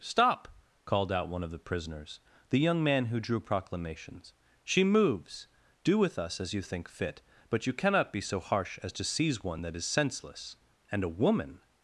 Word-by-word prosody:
"Stop!" - - +4 0.4
called 100 -1 +1
out 90 -2 0
one 90 0 -5
of 85 - -7
the 85 - -11
prisoners, 80 -4 -7 0.3
the 125 - +4
young 165 +3 +4
man 135 -5 +3
who 120 - 0
drew 115 +1 -1
proclamations, 90 -6 -6 0.3
"she 185 - +5
moves. 195 - +3 0.4
Do 180 +7 +5
with 195 -5 +3
us 85 +2 -4
as 95 +2 -4
you 100 - -2
think 90 -3 -8
fit, - - -6 0.3
but 115 +1 0
you 130 - +1
cannot 195 +8 +3
be 100 - -3
so - - -2
harsh - - -2
as - - -7
to - - -5
seize 150 -9 +1
one 85 -3 -5
that 85 0 -7
is 85 +1 -4
senseless, 150 -3 -1 0.3
and 100 -2 -1
a 90 - -1
woman!" 80 - +1
100 Hz, 195 wpm, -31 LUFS, 85-140 Hz, 0.4 s, she